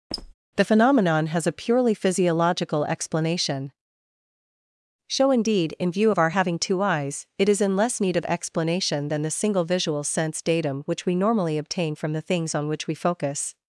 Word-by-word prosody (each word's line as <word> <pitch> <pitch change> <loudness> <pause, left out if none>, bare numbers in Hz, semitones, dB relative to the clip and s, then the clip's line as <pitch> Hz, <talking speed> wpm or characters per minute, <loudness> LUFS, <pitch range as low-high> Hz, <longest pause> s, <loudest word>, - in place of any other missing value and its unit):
The 200 - +5
phenomenon 215 - +4
has 170 +1 -2
a 170 - +2
purely 235 +3 +2
physiological 175 -4 +1
explanation; 160 -4 -2 1.3
show 270 -1 +3
indeed, 215 - +1
in 180 -1 -1
view 215 +5 +3
of 200 -5 +2
our 165 0 +4
having 185 -1 0
two 185 +4 -1
eyes, 150 -8 -2
it 195 +1 +2
is 205 0 +3
in 195 -2 +2
less 225 +3 +1
need 180 -3 +1
of 170 - -1
explanation 165 -3 -2
than 155 -1 -2
the 155 - -2
single 190 +3 0
visual 170 -4 -1
sense 155 +1 -2
datum 155 -5 -1
which 170 -1 -4
we 185 - 0
normally 185 -6 +1
obtain 155 +1 -3
from 155 0 -5
the 155 - -3
things 165 -2 -2
on 150 -1 -2
which 155 0 -4
we 160 - -3
focus. 150 -4 -3
170 Hz, 175 wpm, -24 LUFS, 155-195 Hz, 1.3 s, The